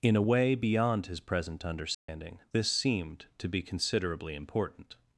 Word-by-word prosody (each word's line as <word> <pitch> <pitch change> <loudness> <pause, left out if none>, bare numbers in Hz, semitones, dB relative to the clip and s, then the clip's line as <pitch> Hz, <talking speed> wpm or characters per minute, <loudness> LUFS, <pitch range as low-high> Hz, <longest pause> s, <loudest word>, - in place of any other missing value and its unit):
In 115 -3 +6
a 105 - +6
way 125 +5 +5
beyond 115 -4 +2
his 90 -3 -7
present 85 -3 -4
understanding 80 +1 -6
this 110 -1 +3
seemed 95 -12 0
to - - -5
be 95 +1 -1
considerably 85 -3 -1
important. 75 0 -5
90 Hz, 150 wpm, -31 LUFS, 80-110 Hz, -, In